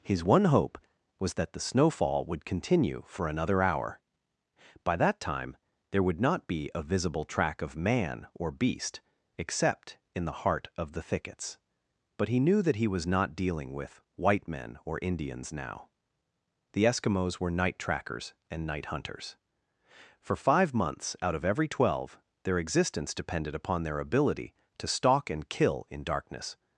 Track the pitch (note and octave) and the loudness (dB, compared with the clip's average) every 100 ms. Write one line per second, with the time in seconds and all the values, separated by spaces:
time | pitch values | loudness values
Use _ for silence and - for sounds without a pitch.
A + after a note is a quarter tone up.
0 | - F#2+ E2+ D#3 G3+ B2 C#2 - _ _ | 2 2 6 6 8 6 4 -6 _ _
1 | _ _ F#2+ - E2 - - B2 D#3+ - | _ _ -4 -2 -4 -4 0 4 4 2
2 | C#2+ C#2+ C#2+ E2+ - F2+ - F3+ G2+ B1 | -2 0 -4 -8 -4 -6 2 2 2 -2
3 | - - E2 D#2 E2+ F#2+ F#2 D2 A1 - | -10 -4 -2 0 2 4 4 2 -4 -10
4 | _ _ _ _ _ _ - - - E2+ | _ _ _ _ _ _ -20 -6 -2 2
5 | D#3+ - - C#2 B1+ - _ _ _ G2 | 2 0 -4 -4 -6 -12 _ _ _ 2
6 | F#2 E2 C3 F3 - E2 C#2+ E2 D2 F#2+ | 2 4 2 2 -2 -4 -4 -6 -2 0
7 | F2 D2+ D2+ - E2 C#2+ D2 D#2 F2+ B2 | 0 -4 -4 0 0 0 -8 -2 0 2
8 | E2 A#1+ - - E2 C#2 B2+ - - - | 0 -6 -12 -6 -6 0 0 0 -8 -12
9 | _ _ _ - F2 - D#3 - - - | _ _ _ -10 -6 0 0 0 -12 -20
10 | _ F#2 E2 - G2 D#2 - - D#2+ D#2+ | _ -4 -4 0 0 0 -4 -8 -6 -6
11 | - F#2 - - - - _ _ _ _ | -4 -4 -4 -12 -14 -14 _ _ _ _
12 | _ - G#2 B2 D3 G#3 E3+ G#2+ A2 F#2 | _ -4 0 4 4 4 4 2 2 0
13 | E2 F#2 F#2 D#2 F#2 D#2+ C2 C#2 C#2 - | 2 2 2 0 -2 -2 -6 -8 -10 -14
14 | _ - F2+ G#2 - D2 A#1 C2 - D#2+ | _ 0 2 2 -2 -8 -8 -12 -8 -4
15 | F#2 E2+ C#2 B1 B1+ D2 B1+ G1+ - _ | -2 -2 -4 -6 -8 -8 -8 -10 -14 _
16 | _ _ _ _ _ _ _ G2+ A2 B2 | _ _ _ _ _ _ _ 2 2 4
17 | A#2+ F#2+ F2+ - F2+ F2 F2+ - - D2 | 0 2 0 -2 -2 0 0 -2 -4 -4
18 | - A#1 - _ _ D#2+ D#2+ D2+ - D2+ | -4 -10 -10 _ _ -6 -4 -6 -6 -8
19 | - - - - _ _ _ _ _ - | -8 -12 -14 -18 _ _ _ _ _ -20
20 | - _ - G2+ - D#3+ F3+ A#2+ D#2+ - | -20 _ -6 0 4 4 4 2 0 -2
21 | - - F#2 D#2+ F2 A#2 D#3 - A2+ C2+ | -10 -4 -2 0 0 0 -2 2 2 2
22 | C2 - _ _ - F2+ D#2+ D#3 F3+ - | -6 -14 _ _ 0 0 2 0 0 -2
23 | D2 - D#2 E2+ D2+ D2 - F2 D#2 D2 | -6 -8 -4 -4 -4 -6 -2 -2 -2 -4
24 | C#2+ B2 A#2+ D#2 A#1 _ _ - - - | 0 2 2 0 -8 _ _ -10 -6 2
25 | B2+ B2+ - D#2 - - C#3 C2+ - C#2+ | 4 4 0 -8 -6 2 2 2 -8 -8
26 | C#2+ C#2+ - C2+ - - _ | -4 -4 -4 -12 -12 -14 _